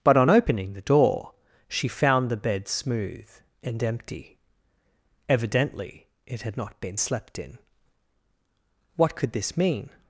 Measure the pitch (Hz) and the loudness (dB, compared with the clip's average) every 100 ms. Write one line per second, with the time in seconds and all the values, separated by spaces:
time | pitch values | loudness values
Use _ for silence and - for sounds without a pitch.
0 | 147 135 131 220 240 113 95 98 - 147 | 8 6 8 6 4 -2 -4 -10 2 4
1 | 127 92 - _ _ _ _ - 127 - | 4 2 -8 _ _ _ _ -6 -6 0
2 | 143 131 123 110 117 98 95 - 135 117 | 2 2 0 -2 -2 -4 -4 -6 -4 -4
3 | 95 - - - _ _ 127 113 117 117 | -4 -8 -18 -20 _ _ -8 -4 -2 -4
4 | - - - _ _ _ _ _ _ _ | -8 -14 -14 _ _ _ _ _ _ _
5 | _ _ - 127 113 123 143 - 95 - | _ _ -2 0 2 0 -2 -6 -12 -14
6 | _ _ - 117 113 104 107 - 95 98 | _ _ -12 -8 -8 -8 -10 -10 -10 -6
7 | - 117 - - 67 120 _ _ _ _ | -6 -6 -6 -12 -12 -16 _ _ _ _
8 | _ _ _ _ _ _ _ _ _ - | _ _ _ _ _ _ _ _ _ 0
9 | 160 - 127 113 - - 180 117 - - | 0 2 -4 -2 -4 0 0 -2 -8 -20